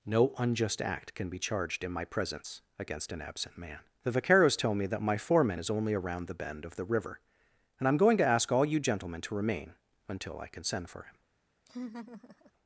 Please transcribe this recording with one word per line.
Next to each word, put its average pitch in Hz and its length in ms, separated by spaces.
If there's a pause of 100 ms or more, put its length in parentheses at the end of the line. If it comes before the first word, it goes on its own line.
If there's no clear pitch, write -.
No 113 340
unjust 113 420
act - 320
can 95 160
be 90 80
charged 90 460
in 90 80
my 87 140
presence - 580 (160)
against 80 320
an 80 100
absent - 340
man. 80 240 (240)
The 127 80
vaqueros 156 460
tell 113 160
me 101 140
that 104 140
my 104 160
foreman 117 440
is 85 140
only 107 240
around 87 320
the 87 80
bend 76 320
of 82 80
the 95 100
river, 107 340 (600)
and 131 100
I'm 147 80
going 208 220
to 170 60
ask 120 280
all 131 120
you 151 140
gentlemen 92 440
to - 120
remain 101 380 (340)
until 92 320
I 73 100
can - 140
send - 280
for 87 120
him." - 140 (1500)